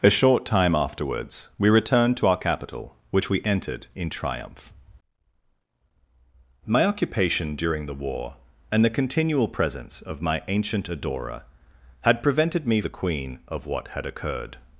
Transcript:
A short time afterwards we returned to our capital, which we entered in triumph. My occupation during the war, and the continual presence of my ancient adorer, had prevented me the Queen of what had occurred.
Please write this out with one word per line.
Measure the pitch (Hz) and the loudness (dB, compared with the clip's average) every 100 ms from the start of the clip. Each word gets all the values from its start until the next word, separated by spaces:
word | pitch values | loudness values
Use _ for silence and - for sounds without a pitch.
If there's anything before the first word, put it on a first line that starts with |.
A | - | 6
short | - 131 123 | 6 4 4
time | - 104 90 | 2 2 4
afterwards | 76 71 - 71 60 58 - - - | 4 0 -4 -4 -4 -6 -10 -12 2
we | 104 | 6
returned | 110 110 123 120 123 | 6 6 4 4 2
to | |
our | 101 | 2
capital, | 90 90 76 - 62 53 _ _ | 2 0 -2 -4 -10 -12 _ _
which | 98 - | -2 0
we | 98 | -2
entered | 110 98 - 60 - | 2 0 -2 -8 -10
in | - 85 | -8 -6
triumph. | - 71 62 53 - - - - - _ _ _ _ _ _ _ _ _ _ _ _ _ _ _ _ | -4 -6 -6 -10 -16 -20 -20 -20 -20 _ _ _ _ _ _ _ _ _ _ _ _ _ _ _ _
My | - 120 | 0 2
occupation | 190 208 - - 92 - 80 | 2 0 -2 0 0 0 -2
during | 73 82 78 | -2 -2 -2
the | 71 | -4
war, | 69 69 64 62 - _ _ _ | -6 -6 -6 -8 -12 _ _ _
and | 110 | 2
the | 113 | 2
continual | 117 131 160 160 147 113 | 2 0 0 0 2 0
presence | - 80 69 58 - | 0 -2 -2 -10 -12
of | - 76 | -10 -4
my | 82 80 - | -2 -2 -2
ancient | 101 104 104 92 | -2 0 -4 -4
adorer, | 82 78 65 60 57 - - - - - - | -6 -4 -4 -6 -10 -14 -20 -20 -20 -20 0
had | 120 120 | 2 4
prevented | 147 135 160 165 | 2 2 0 0
me | 135 110 | 2 0
the | 90 | 0
Queen | - 92 76 65 65 - | -4 -2 -2 -4 -10 -8
of | 78 71 | -8 -4
what | 69 - | -6 -4
had | 80 | -8
occurred. | 69 - 78 65 57 - - | -8 -6 -6 -6 -8 -14 -20